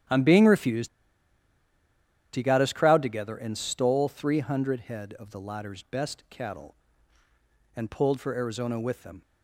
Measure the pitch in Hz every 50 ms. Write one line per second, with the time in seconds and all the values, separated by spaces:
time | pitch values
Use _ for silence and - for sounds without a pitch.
0 | _ _ 131 135 131 147 170 202 220 220 202 - - 127 110 113 120 - _ _
1 | _ _ _ _ _ _ _ _ _ _ _ _ _ _ _ _ _ _ _ _
2 | _ _ _ _ _ _ - 131 117 131 131 131 139 131 - - 165 156 160 160
3 | 139 123 107 107 104 104 110 - 120 113 107 - - - - - 131 123 131 139
4 | 143 143 - - - 147 147 156 139 - 143 135 135 135 131 120 - - 120 107
5 | 104 98 - - - 104 - 101 98 101 104 107 104 101 98 92 - _ - 127
6 | 147 - - - _ _ - - 127 107 95 76 71 - _ _ _ _ _ _
7 | _ _ _ _ _ _ _ _ _ _ _ _ _ _ _ 120 113 110 - -
8 | 143 139 143 131 - 139 117 123 123 120 104 113 120 120 120 113 113 127 123 -
9 | - 90 90 92 _ _ _ _